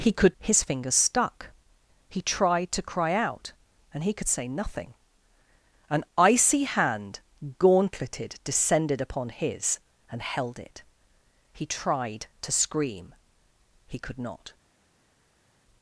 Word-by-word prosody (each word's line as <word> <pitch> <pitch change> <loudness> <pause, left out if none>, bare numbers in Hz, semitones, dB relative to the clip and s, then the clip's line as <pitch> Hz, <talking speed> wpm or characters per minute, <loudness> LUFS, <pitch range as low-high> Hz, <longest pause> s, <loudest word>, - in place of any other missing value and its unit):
He 230 - +4
could. 190 -3 +4
His 215 -3 +5
fingers 130 -4 -3
stuck. - - +3 0.6
He 190 - -6
tried 175 -1 +1
to 195 - -4
cry 170 -1 -1
out, 230 +3 -3 0.4
and 145 +3 -7
he 210 - 0
could 195 -2 -8
say 125 - +1
nothing. 130 - -8 1.0
An 150 +1 -1
icy 245 - +7
hand, 105 - -2 0.4
gauntleted, 185 - +2
descended 150 -4 +2
upon 125 -2 -6
his 110 - -2 0.3
and 115 - -9
held 120 0 -5
it. - - -17 0.7
He - - -8
tried 110 -4 -4 0.2
to - - -7
scream. 125 - -1 0.7
He - - -11
could - - -13
not. - - -11
160 Hz, 120 wpm, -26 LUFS, 125-195 Hz, 1.0 s, icy